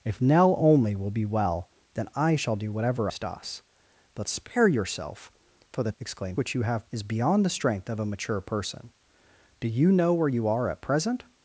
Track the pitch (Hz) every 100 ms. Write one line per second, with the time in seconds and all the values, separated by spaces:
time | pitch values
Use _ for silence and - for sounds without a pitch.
0 | 113 - 127 160 185 - 156 151 110 98
1 | 98 110 104 107 98 85 - _ _ -
2 | 113 - 160 156 - 107 107 107 117 123
3 | 101 - 95 - - - _ _ _ _
4 | _ - 104 - - 240 220 127 95 -
5 | 78 - - _ _ _ _ - 110 -
6 | - - 95 95 - 127 113 117 - 117
7 | 104 113 127 208 190 - 131 101 - 110
8 | 104 104 - 104 - 107 95 - 117 _
9 | _ _ _ _ _ _ 117 117 170 190
10 | 170 170 151 120 110 113 117 78 - 147
11 | 208 247 - _